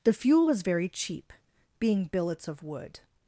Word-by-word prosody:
The 225 Hz, -, +5 dB
fuel 300 Hz, -, +5 dB
was 295 Hz, -, +2 dB
very 180 Hz, 0 st, -1 dB
cheap, -, -, -7 dB, 0.5 s
being 210 Hz, -5 st, +1 dB
billets 170 Hz, -1 st, -4 dB
of 155 Hz, 0 st, -10 dB
wood. 150 Hz, -4 st, -12 dB
185 Hz, 165 wpm, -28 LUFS, 165-230 Hz, 0.5 s, The